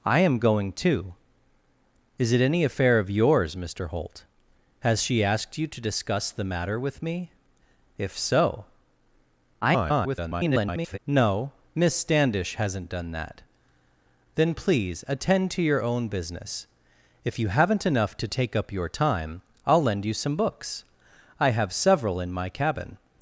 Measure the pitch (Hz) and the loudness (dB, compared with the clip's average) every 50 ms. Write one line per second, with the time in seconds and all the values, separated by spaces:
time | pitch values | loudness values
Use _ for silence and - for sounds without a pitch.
0 | _ 107 117 151 190 175 131 113 117 113 107 104 101 98 - - - 180 151 92 | _ 2 4 4 4 4 4 4 4 4 4 4 0 -4 -6 0 0 2 2 2
1 | 92 92 87 _ _ _ _ _ _ _ _ _ _ _ _ _ _ _ _ _ | -2 -8 -14 _ _ _ _ _ _ _ _ _ _ _ _ _ _ _ _ _
2 | _ _ _ - 127 113 120 120 127 135 160 175 165 123 - - 135 127 120 110 | _ _ _ -2 0 2 4 4 4 4 4 2 0 0 2 2 4 4 6 4
3 | 98 95 101 104 110 135 156 127 87 76 - 90 90 82 - - 92 76 - 85 | 2 2 2 4 4 6 6 4 2 0 -4 -8 -8 -8 -8 -8 -8 -6 -6 -6
4 | - - _ - - _ _ _ _ _ _ _ _ _ _ _ - 120 113 104 | -6 -8 _ -18 -20 _ _ _ _ _ _ _ _ _ _ _ 0 0 0 0
5 | - - 127 113 101 98 107 110 - - - - 156 151 - - 113 107 - - | 0 0 0 2 2 2 0 0 -4 -8 -6 -6 -6 -6 -6 -6 -6 -4 -4 -4
6 | - - 104 101 - - - - 98 95 90 87 87 92 107 117 131 139 - - | -4 -2 -4 -2 -4 -4 -6 -4 -4 -4 -2 -4 -2 -4 -4 -4 -4 -6 -6 -6
7 | - 165 170 180 180 - _ _ _ _ _ _ _ _ _ _ _ _ _ - | -6 -6 -6 -6 -8 -10 _ _ _ _ _ _ _ _ _ _ _ _ _ -6
8 | 98 95 - - - - 123 143 165 104 - - - _ _ _ _ _ _ _ | -6 -6 -4 -6 -4 0 2 2 2 2 -2 -6 -14 _ _ _ _ _ _ _
9 | _ _ _ _ _ _ _ _ _ _ _ _ - 123 165 123 92 76 151 135 | _ _ _ _ _ _ _ _ _ _ _ _ 0 0 2 2 2 2 0 0
10 | 92 135 135 - 85 - - - 175 160 135 127 101 95 87 - 165 - - 98 | 0 -2 -2 -4 -4 -4 -2 -2 0 2 2 2 0 0 -2 -4 -4 -6 -8 -10
11 | _ 139 143 139 120 104 95 101 127 139 _ _ _ _ _ 160 175 170 - - | _ 0 2 4 4 4 2 -2 -4 -8 _ _ _ _ _ 2 2 2 2 -2
12 | - - 160 151 143 127 101 95 82 - - - 110 101 92 98 90 85 - 90 | -2 2 2 4 4 2 2 0 -4 -4 -4 -4 -4 -2 -2 -6 -8 -6 -8 -6
13 | 85 82 82 80 78 - - - - _ _ _ _ _ _ _ _ _ _ _ | -6 -6 -6 -8 -8 -8 -12 -20 -20 _ _ _ _ _ _ _ _ _ _ _
14 | _ _ _ _ _ _ _ - 160 165 165 - - - 165 123 98 90 85 - | _ _ _ _ _ _ _ 0 0 2 0 -2 0 2 2 2 2 -2 -4 -8
15 | - - 139 135 - 165 190 190 185 180 - - 170 151 147 123 104 120 120 123 | -6 -6 -6 -4 2 2 2 2 2 0 0 0 2 2 2 2 0 0 -2 -2
16 | 120 107 104 95 82 82 87 - - - - - - _ _ _ _ _ _ _ | -2 -2 -4 -4 -4 -6 -8 -10 -10 -10 -12 -12 -12 _ _ _ _ _ _ _
17 | _ _ _ _ _ - - - 113 101 90 139 165 185 220 196 - 185 143 120 | _ _ _ _ _ -6 -2 0 -2 0 4 4 4 4 2 0 2 2 2 2
18 | 107 95 - - - 104 - - 127 113 - 110 101 - 98 95 87 82 - - | 2 0 -2 -6 -8 -4 -2 -2 -2 0 0 -4 -4 -2 -4 -4 -4 -4 -2 0
19 | 147 151 117 85 78 78 80 90 _ _ _ _ _ - 147 175 151 120 101 101 | 0 0 2 0 -4 -6 -10 -12 _ _ _ _ _ 2 4 4 4 2 0 0
20 | 98 107 107 - - 143 147 165 214 196 - _ - - - - - _ _ _ | -2 -2 -4 -2 -2 -2 0 0 -2 -2 -2 _ -12 -12 -12 -12 -14 _ _ _
21 | _ _ - - - _ _ _ 147 135 110 117 107 92 - - - 190 196 156 | _ _ -20 -20 -20 _ _ _ 2 2 2 2 0 -2 -2 0 4 4 4 4
22 | 120 104 87 90 90 90 90 90 90 92 - - 139 156 143 - - - 98 _ | 2 -2 -2 -2 -4 -4 -4 -4 -6 -6 -4 -2 -2 -2 -2 -4 -10 -12 -14 _
23 | _ _ _ _ | _ _ _ _